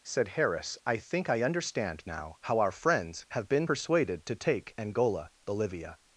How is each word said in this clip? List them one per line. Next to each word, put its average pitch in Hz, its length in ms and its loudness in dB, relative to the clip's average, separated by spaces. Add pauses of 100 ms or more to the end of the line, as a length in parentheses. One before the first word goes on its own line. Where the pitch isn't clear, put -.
said 113 260 0
Harris; 95 560 0
"I 117 120 0
think 175 320 -4
I 117 140 2
understand 127 600 -2
now 78 360 -8
how 117 180 2
our 101 120 4
friends 95 580 0
have 110 180 -4
been 151 200 4
persuaded 147 640 0
to 113 100 -4
take - 420 -2
Angola 104 520 0 (160)
Bolivia. 92 520 -4 (200)